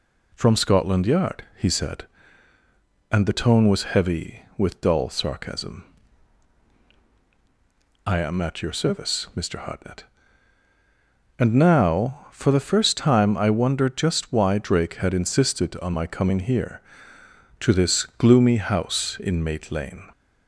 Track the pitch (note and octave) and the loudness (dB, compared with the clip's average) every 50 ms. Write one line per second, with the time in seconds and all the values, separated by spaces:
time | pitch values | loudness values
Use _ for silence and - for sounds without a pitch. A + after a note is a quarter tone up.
0 | _ _ _ _ _ _ _ - - A#2 A2 - - - G2+ F#2 - F#2 F#2+ F#2 | _ _ _ _ _ _ _ 0 2 2 2 2 2 2 2 2 2 2 0 0
1 | F2+ G#2 C#3+ F#3 F3+ - - - - _ _ - - F#2 - - D#2 - - - | 2 2 0 0 0 -4 -6 -10 -18 _ _ -4 -2 -2 -2 -2 -6 -8 -10 -14
2 | - _ _ _ _ _ _ _ _ _ _ _ _ _ _ _ _ _ _ _ | -16 _ _ _ _ _ _ _ _ _ _ _ _ _ _ _ _ _ _ _
3 | _ _ - G#2 G2 G#2 G#2 - - B2 A#2 A2+ A2 G#2 G2 F#2+ - - - G2+ | _ _ 0 0 0 0 -2 0 2 4 4 6 4 4 2 0 -2 -2 0 0
4 | F2 F2+ E2+ E2 - - - - - _ _ - G2+ E2+ - _ - F#2 E2 D2+ | 0 0 -4 -4 -6 -12 -16 -20 -20 _ _ -2 -2 -2 -2 _ 0 0 0 0
5 | B1 - - - - D#2 C2+ - - - - - - - - - - _ _ _ | -2 -4 -6 -6 -6 -6 -8 -8 -12 -10 -10 -10 -10 -12 -14 -16 -20 _ _ _
6 | _ _ _ _ _ _ _ _ _ _ _ _ _ _ _ _ _ _ _ _ | _ _ _ _ _ _ _ _ _ _ _ _ _ _ _ _ _ _ _ _
7 | _ _ _ _ _ _ _ _ _ _ _ _ _ _ _ _ _ _ _ _ | _ _ _ _ _ _ _ _ _ _ _ _ _ _ _ _ _ _ _ _
8 | _ F#2+ F#2 E2+ E2 D2 E2+ F#2 F2 D#2+ - - - D#2 - - - D#3 G2+ - | _ -2 -2 -2 -2 -2 -4 -4 -6 -6 -6 -8 -10 -8 -6 -2 -2 -2 -2 -4
9 | - - - - - - - F#2+ F2 - - - - - - - - - - - | -6 -6 -6 -6 -8 -8 -8 -8 -8 -8 -10 -12 -12 -12 -12 -14 -16 -20 -20 -20
10 | - _ _ _ _ _ _ _ _ _ _ _ _ _ _ _ _ _ _ _ | -20 _ _ _ _ _ _ _ _ _ _ _ _ _ _ _ _ _ _ _
11 | _ _ _ _ _ _ _ - B2 A2+ A2 C3+ D#3 F3+ E3+ D3 G2+ E2+ D#2+ F2+ | _ _ _ _ _ _ _ 0 0 4 4 6 6 6 6 4 4 2 2 0
12 | A2 C3 C3 - - - - - - C#3+ C3+ C#3 - - - G#3+ G#3+ - - - | -2 -4 -6 -12 -20 -20 -20 -2 0 2 2 2 0 0 0 2 2 0 -2 0
13 | - D#3 B2+ A2 G#2 G#2 G#2+ - G#2+ G#2+ G#2+ A2 B2 C3 C#3 C3 C3+ C3 - - | 0 2 4 4 4 4 2 2 2 0 2 2 0 0 0 0 -2 -2 -2 -2
14 | - D#3+ - - - - - A2+ G2+ F#2+ G2 G#2 - - G2+ F2 E2 - - - | -2 0 -2 -2 -6 -2 0 2 2 2 0 -2 0 0 0 0 0 -2 -4 -4
15 | - F#2 F#2 F#2 F2 - - - C3 - - - F2+ D#2+ - - - F2+ F2 D#2+ | -2 -2 0 -2 -2 0 0 0 0 0 -2 -4 -4 -6 -4 -8 -6 -4 -4 -4
16 | E2 - - - G2 F#2 F#2+ F#2+ F#2 A#2 B2+ A2 E2 - - - _ - - - | -4 -6 -4 -2 0 0 0 -2 -2 -2 -2 -2 -2 -6 -10 -18 _ -20 -20 -20
17 | - - - - - - - _ _ _ - _ - - G2 F#2 F2+ E2+ - - | -20 -20 -20 -20 -20 -20 -20 _ _ _ -14 _ 0 2 2 2 2 2 0 -4
18 | - - _ _ - A#2 B2 B2 B2 B2 A#2+ A2 G2 - A#2 F2 - - - - | -4 -8 _ _ 6 6 8 8 6 4 2 0 -2 -2 -2 -4 -2 -4 -6 -6
19 | - - - - - G2 F2+ E2 D#2+ D#2+ D#2 D#2 - - D#2 D#2 C#2 C2+ - - | -6 -6 -10 -8 -6 -4 -2 -2 -2 -4 -6 -8 -8 -10 -8 -8 -8 -10 -14 -18
20 | - - _ _ _ _ _ _ _ | -20 -20 _ _ _ _ _ _ _